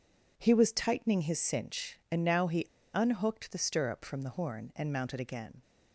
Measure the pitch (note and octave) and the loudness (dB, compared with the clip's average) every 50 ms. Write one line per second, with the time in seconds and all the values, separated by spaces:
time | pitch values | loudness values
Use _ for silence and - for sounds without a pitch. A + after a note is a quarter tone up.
0 | _ _ _ _ _ _ _ _ - A3 A#3+ A3 A#3 - - - - A3+ A#3 - | _ _ _ _ _ _ _ _ 4 6 8 8 8 6 4 -2 0 0 0 0
1 | - A3 G#3 F#3 D#3 D#3 D#3+ - - - - A#2+ - - - - - - - _ | 0 0 2 2 2 0 -2 -2 -2 -2 -2 -4 -4 -4 -8 -8 -8 -10 -12 _
2 | _ _ E3+ E3+ E3+ E3+ E3+ F3 F#3 E3+ E3 E3+ - - _ _ _ _ - F3+ | _ _ -2 0 2 2 2 2 2 2 0 -2 -2 -4 _ _ _ _ -2 0
3 | A3+ A#3+ A#3+ F3+ G3+ A3 A3 - - - - F3 - - - E3 C#3+ A#2 A2 - | 2 2 2 2 0 -2 -2 -4 -14 -10 -6 -4 -4 -2 0 0 0 0 -2 -6
4 | - - - C3+ C3+ C3 - - F3 C#3+ A2+ A2 A2 - - - D3+ D3+ C#3+ C3 | -8 -8 -6 -6 -6 -6 -4 -4 -4 -4 -4 -6 -10 -12 -8 -6 -4 -2 -2 -2
5 | B2+ B2 - B2+ B2+ - C3 A#2+ A2 E2+ - B2+ - _ _ _ _ _ | -4 -4 -4 -6 -6 -6 -8 -10 -10 -10 -14 -20 -20 _ _ _ _ _